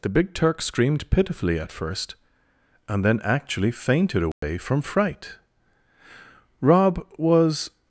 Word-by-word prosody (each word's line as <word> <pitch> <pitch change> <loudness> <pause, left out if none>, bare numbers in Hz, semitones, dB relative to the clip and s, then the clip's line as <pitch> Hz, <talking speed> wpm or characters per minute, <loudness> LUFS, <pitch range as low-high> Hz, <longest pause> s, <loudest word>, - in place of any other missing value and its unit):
The 100 - -3
big 170 - +1
Turk 160 -2 +1
screamed 140 +5 0
pitifully 170 - 0
at 80 - -10
first, - - -7 0.7
and 100 -1 -2
then 110 +1 +3
actually 120 -6 -1
fainted 125 - 0
away 80 0 -5
from 130 +10 -2
fright. 200 +4 -3 1.2
Rob 175 +3 +4
was 165 -1 +3
145 Hz, 120 wpm, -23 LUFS, 100-170 Hz, 1.2 s, Rob